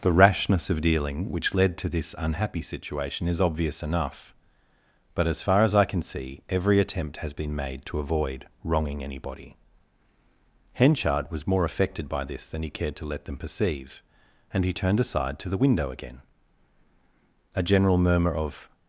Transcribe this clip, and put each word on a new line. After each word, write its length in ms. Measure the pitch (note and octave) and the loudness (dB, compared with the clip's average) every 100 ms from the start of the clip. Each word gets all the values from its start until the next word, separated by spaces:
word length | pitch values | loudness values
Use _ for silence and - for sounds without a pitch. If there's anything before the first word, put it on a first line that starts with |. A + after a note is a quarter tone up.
The 100 | F#2 | 4
rashness 600 | E2+ G2 G2 - F#2 - | 8 6 6 0 2 2
of 100 | D#2 | 2
dealing 460 | E2 D#2 D2 C#2+ G2+ | 2 2 0 -4 -4
which 260 | E2+ - | -2 -2
led 240 | F#2+ F#2+ E2+ | 2 2 2
to 120 | F2 | -4
this 260 | E2+ - - | -2 -4 -2
unhappy 460 | D#2+ D#2 G#2+ E2+ | -2 -2 -2 -4
situation 640 | - D2 - D2 C#2+ - F2 | -8 -10 -8 -6 -6 -4 -2
is 120 | E2+ | 2
obvious 440 | F2+ D#2+ D#2+ D2+ | 2 2 -2 -2
enough; 500 | D2 E2+ C#2+ - - _ _ _ _ _ _ _ _ | -2 -2 -4 -8 -20 _ _ _ _ _ _ _ _
but 140 | - E2 | -2 0
as 160 | D#2+ | 0
far 200 | - G2 | 2 2
as 120 | A2 | 4
I 100 | G2+ | 4
can 160 | G2 F#2 | 2 0
see 400 | - - C2 C2+ - | -4 -8 -10 -12 -4
every 300 | F#2 F#2+ G2+ | 0 4 4
attempt 380 | F#2 - D#2 - | 2 -2 -6 -6
has 180 | D2+ | -8
been 200 | C#2+ D2+ | -6 -4
made 300 | D2 C2+ C2+ | -4 -6 -8
to 140 | - D2 | -6 -6
avoid 480 | C#2+ D#2+ C#2+ C2 - _ | -2 -2 -2 -6 -14 _
wronging 400 | E2 D#2+ D2+ C#2+ | -2 0 0 -4
anybody." 540 | C#2 C2+ C2+ C2+ A#1 - _ _ _ _ _ _ _ _ _ _ _ | -8 -8 -10 -12 -16 -20 _ _ _ _ _ _ _ _ _ _ _
Henchard 560 | - C3 D#3+ E2 D2 C#2+ | 4 4 6 2 0 -2
was 160 | D#2+ | -6
more 200 | F#2 F#2+ | 0 2
affected 440 | E2 - F#2+ - C#2+ | 2 0 -2 -2 -6
by 140 | C#2+ | -6
this 240 | C#2 C#2 - | -6 -8 -8
than 160 | D#2+ | -8
he 80 | D#2+ | -6
cared 240 | - D#2+ | -4 -6
to 100 | D2 | -6
let 200 | D2+ D2 | -8 -8
them 120 | - C#2 | -8 -8
perceive, 640 | D#2+ - G2+ D2 C2 - _ _ _ _ _ | -6 0 0 -2 -10 -18 _ _ _ _ _
and 100 | F#2+ | 0
he 80 | F2+ | 0
turned 300 | F2+ F#2+ G#2 | 0 2 2
aside 360 | B2 D#2 C2+ C#2+ | 2 0 -2 -6
to 100 | - | -4
the 100 | F#2+ | 2
window 300 | C#3 F#2+ C#2 | 2 2 0
again. 320 | B1+ C2 B1 _ _ _ _ _ _ _ _ _ _ _ _ _ | -6 -12 -14 _ _ _ _ _ _ _ _ _ _ _ _ _
A 80 | G2 | -4
general 360 | F2 G2 G2 F2+ | 2 4 6 6
murmur 360 | F2+ F2 F2 | 6 4 4
of 360 | D#2+ D2+ - - _ | 0 -4 -6 -20 _